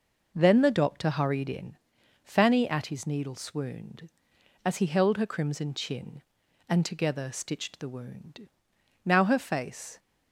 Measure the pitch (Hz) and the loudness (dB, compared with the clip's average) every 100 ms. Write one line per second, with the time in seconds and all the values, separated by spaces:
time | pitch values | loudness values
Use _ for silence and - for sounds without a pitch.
0 | _ _ _ 170 175 226 277 208 143 - | _ _ _ 4 6 8 6 4 0 0
1 | 160 139 139 139 135 127 - - _ _ | -2 0 -2 -2 -4 -8 -12 -16 _ _
2 | _ _ _ - 220 247 240 151 - 139 | _ _ _ 4 6 4 2 -4 -4 -8
3 | - 143 139 127 - 151 135 110 107 - | -4 -4 -4 -10 -10 -6 -6 -8 -14 -18
4 | 165 _ _ _ _ _ 185 - 175 180 | -20 _ _ _ _ _ -6 -2 0 2
5 | 196 208 220 - 147 147 147 139 - 131 | 2 2 -4 -2 -4 -2 -6 -6 -8 -8
6 | - 143 _ _ _ _ - 170 160 160 | -10 -18 _ _ _ _ 0 2 2 -2
7 | 160 139 131 - - 151 - - 135 127 | -2 -2 -8 -10 -8 -8 -8 -10 -12 -12
8 | 123 131 160 - 208 _ _ _ _ _ | -14 -16 -18 -20 -20 _ _ _ _ _
9 | 185 180 190 262 - 147 123 - - - | 2 4 4 2 0 -4 -4 -12 -18 -20
10 | _ _ _ | _ _ _